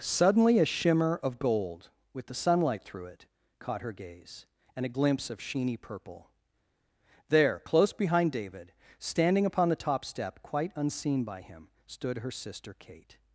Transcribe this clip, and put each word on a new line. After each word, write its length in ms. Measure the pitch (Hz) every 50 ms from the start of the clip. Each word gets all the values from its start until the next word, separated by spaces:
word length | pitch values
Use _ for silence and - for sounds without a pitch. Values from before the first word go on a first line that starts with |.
Suddenly 560 | - - - - 175 185 202 226 226 233 240
a 80 | 220 160
shimmer 540 | - - - - 170 165 160 165 160 165 -
of 160 | - 135 123
gold 540 | 120 - 127 113 107 98 87 85 85 - - _ _ _ _
with 140 | _ 131 -
the 80 | - 123
sunlight 480 | - - 175 175 175 170 139 113 101
through 240 | _ - - 95 90
it 220 | 90 87 _ - _ _ _ _ _ _ _
caught 240 | - - 113 104 120
her 80 | 120
gaze, 560 | 101 90 98 87 85 87 73 - - - - _ _ _ _ _ _
and 80 | - 123
a 140 | 127 120
glimpse 340 | 131 143 143 139 135 - -
of 120 | 113 -
sheeny 360 | - - - 135 127 127 120
purple. 540 | 110 - - 107 95 _ 95 87 87 - _ _ _ _ _ _ _ _ _ _ _ _ _ _ _ _ _ _ _ _ _
There, 320 | 151 156 151 127 98 87
close 340 | _ - - 160 196 208
behind 380 | - - 208 165 170 175 175 160
David, 400 | 131 117 104 95 92 92 87 87 _ _ _ - - _
standing 440 | - - - - 165 175 190 196 202
upon 240 | 190 - - 175 170
the 60 | 165
top 300 | - - 151 139 131 -
step, 360 | - - - 110 92 _ -
quite 300 | - - - 147 156 190 _
unseen 480 | 151 147 147 - - - 151 139 131 120
by 160 | 107 98 92
him, 280 | 85 - 90 80 - _ _ _ _
stood 320 | - - _ - 127 123 120
her 120 | 107 127
sister 440 | - - - 104 95 - - 107 98
Kate. 420 | _ - - 87 82 80 _ - _ _ _